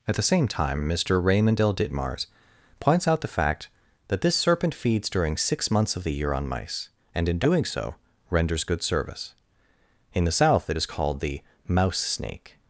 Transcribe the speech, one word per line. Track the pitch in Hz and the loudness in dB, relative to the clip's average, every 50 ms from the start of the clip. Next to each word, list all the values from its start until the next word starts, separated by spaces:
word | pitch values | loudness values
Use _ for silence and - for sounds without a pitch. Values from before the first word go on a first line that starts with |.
| _ | _
At | - 107 | -2 -2
the | - | 0
same | 104 - 190 180 147 | 2 2 2 2 2
time | 107 - - 80 69 69 73 76 | 0 0 0 0 0 0 -2 0
Mister | 76 87 85 - - 95 90 | 0 -2 -2 2 2 2 4
Raymond | 87 95 95 104 107 110 110 110 | 4 4 4 4 4 4 4 4
L. | 107 107 98 | 2 2 2
Ditmars | - 107 73 69 69 67 65 - - - _ _ _ _ _ _ _ _ _ _ _ | 0 -2 -2 -2 -4 -4 -4 -6 -8 -10 _ _ _ _ _ _ _ _ _ _ _
points | - 143 165 175 - | 2 2 2 4 2
out | 175 160 - | 0 0 0
the | - | -2
fact | - - - 78 73 76 - - - _ _ _ _ _ _ _ | -4 -2 0 0 0 0 -2 -8 -20 _ _ _ _ _ _ _
that | - 101 95 | -4 -2 0
this | - - - | 0 0 0
serpent | - - 175 170 170 - 165 - | 2 2 2 2 2 0 -4 -4
feeds | - - 120 113 107 107 - | 0 0 2 2 2 0 -2
during | - 95 85 78 78 | -2 0 0 0 0
six | - - - 156 - - - | -2 -2 -2 -2 -2 -2 0
months | 110 107 107 - - | 2 2 2 0 -2
of | 92 90 | -4 -4
the | 87 71 | -4 -2
year | 71 73 73 69 | -2 -2 -2 0
on | 67 71 | -2 -2
mice, | 67 64 58 - - - - - _ _ _ _ _ _ | -4 -6 -6 -8 -8 -10 -10 -10 _ _ _ _ _ _
and | 87 85 85 | -2 0 0
in | 85 | 0
doing | 87 123 143 180 165 113 | 2 2 2 2 2 0
so | - - 62 52 57 - _ _ _ _ _ _ _ | -2 -4 -6 -6 -6 -10 _ _ _ _ _ _ _
renders | 90 82 82 80 82 78 - | 0 2 2 2 0 -2 -2
good | - 87 78 | -4 -4 -4
service. | - - 90 76 67 67 76 - - - _ _ _ _ _ _ _ _ _ _ _ _ _ _ _ _ - | -2 -2 -2 -2 -2 -4 -10 -14 -14 -16 _ _ _ _ _ _ _ _ _ _ _ _ _ _ _ _ -2
In | 90 85 | 0 0
the | 82 | 0
South | 78 - 151 156 135 98 - - | 2 4 4 4 4 4 2 -2
it | 80 | -4
is | 80 - | -4 -4
called | - - - 78 73 71 69 | -6 -4 -2 -2 -2 -2 -2
the | 78 73 71 - _ _ _ _ _ | -4 -6 -6 -8 _ _ _ _ _
"Mouse | - 90 92 92 95 - - | 0 2 2 2 2 0 -4
Snake." | - - - - 71 - - - _ - - _ _ | -6 -6 -6 -6 -8 -10 -10 -14 _ -20 -20 _ _